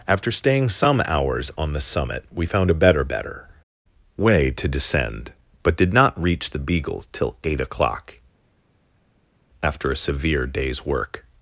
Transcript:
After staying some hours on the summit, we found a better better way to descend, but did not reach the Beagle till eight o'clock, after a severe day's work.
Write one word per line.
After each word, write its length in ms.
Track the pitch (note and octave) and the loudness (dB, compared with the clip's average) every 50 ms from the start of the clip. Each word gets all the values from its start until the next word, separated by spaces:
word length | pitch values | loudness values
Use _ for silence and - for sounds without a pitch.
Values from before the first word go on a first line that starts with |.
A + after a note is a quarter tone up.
| _ | _
After 240 | - G2 G2 - A#2 | 0 -2 0 0 0
staying 380 | - - - C3+ C3+ C3+ C3+ A#2+ | 0 2 2 2 2 2 2 0
some 320 | F#2+ - - C#3+ C#3+ A#2 - | 2 2 2 2 4 2 0
hours 460 | - D#2+ C#2+ C#2 C2+ B1+ B1+ C2 - - | 0 0 0 0 0 -2 -4 -6 -8 -6
on 160 | - D#2 D#2 D2 | -4 -4 -2 -2
the 80 | D2+ | 0
summit, 440 | - - - D2+ C#2 B1 A#1 B1+ _ - - | 0 0 0 0 -2 -4 -6 -10 _ -10 -6
we 120 | - E2+ | -6 -4
found 260 | E2+ - G2 F#2 F2+ | -2 0 0 2 2
a 40 | E2 | 4
better 300 | D#2 F#2 F#2 E2 D2 C2 | 6 6 6 6 4 0
better 460 | C2 B1+ G#1 - - - - - - - - _ _ _ _ _ _ _ _ _ _ _ | -2 -4 -6 -6 -8 -14 -16 -20 -20 -20 -20 _ _ _ _ _ _ _ _ _ _ _
way 340 | - G2 A2+ G#2+ E2 C#2 C2 | 0 2 4 4 4 4 2
to 180 | - - - | 0 -2 -4
descend, 640 | D#2+ C#2 C#2+ - - - D2+ A#1+ A1 A1 A1 A#1 - - _ _ _ _ _ _ | -2 0 2 2 2 2 0 -2 -4 -8 -10 -14 -16 -18 _ _ _ _ _ _
but 140 | F2 E2+ | 0 2
did 160 | - F#2+ F2+ G2 | 2 0 2 4
not 260 | B2 C3+ - - - | 4 4 4 2 0
reach 300 | E2 F2+ E2+ - - - | 0 0 0 0 0 -2
the 80 | - | -2
Beagle 480 | C#2+ C#2 D2 F2 E2 C#2 - G1+ G1+ - _ | -2 -2 -2 -2 -2 -2 -4 -8 -8 -12 _
till 240 | - - - A#1 - _ - | -6 -4 -4 -4 -4 _ -4
eight 160 | D#2+ D2+ C#2 | -4 -2 -2
o'clock, 580 | D2+ - - - C#2+ A1 - - - - - _ _ _ _ _ _ _ _ _ _ _ _ _ _ _ _ _ _ _ _ _ _ _ _ _ _ _ _ _ | -4 -6 -2 -2 -2 -2 -2 -6 -14 -18 -20 _ _ _ _ _ _ _ _ _ _ _ _ _ _ _ _ _ _ _ _ _ _ _ _ _ _ _ _ _
after 280 | - D2+ C#2+ - - C2+ | -4 -4 -4 -2 -2 -2
a 60 | C2+ | 0
severe 500 | - - - D2 C#2 D#2 D#2+ D2+ C#2 B1+ | 2 0 0 0 -2 -2 -2 0 0 -2
day's 380 | C2 C2+ C2 C2+ C2 B1 - - | -4 -4 -6 -4 -4 -4 -6 -4
work. 400 | C#2+ C#2 B1 A1 - - - - _ _ _ | -4 -4 -4 -4 -8 -12 -18 -20 _ _ _